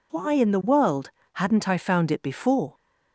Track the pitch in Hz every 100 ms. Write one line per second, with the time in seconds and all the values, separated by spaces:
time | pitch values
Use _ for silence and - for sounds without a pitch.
0 | _ 320 302 294 220 196 190 294 233 139
1 | 131 _ _ - 185 214 196 180 - 180
2 | 160 151 143 - 247 269 139 _ _ _
3 | _